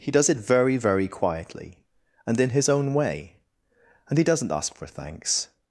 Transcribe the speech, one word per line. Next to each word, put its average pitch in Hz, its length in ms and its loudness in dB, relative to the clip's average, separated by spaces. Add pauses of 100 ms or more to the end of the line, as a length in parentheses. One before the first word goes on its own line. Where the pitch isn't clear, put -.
He - 80 -6
does 147 200 4
it 143 80 2
very 127 400 2
very 98 300 2
quietly - 680 -6 (480)
and 113 140 0
in 127 180 2
his 139 100 2
own 139 280 0
way, 90 400 -4 (720)
and 143 80 0
he 165 60 4
doesn't 156 280 0
ask 76 220 -4
for - 140 -14
thanks. - 640 -8 (200)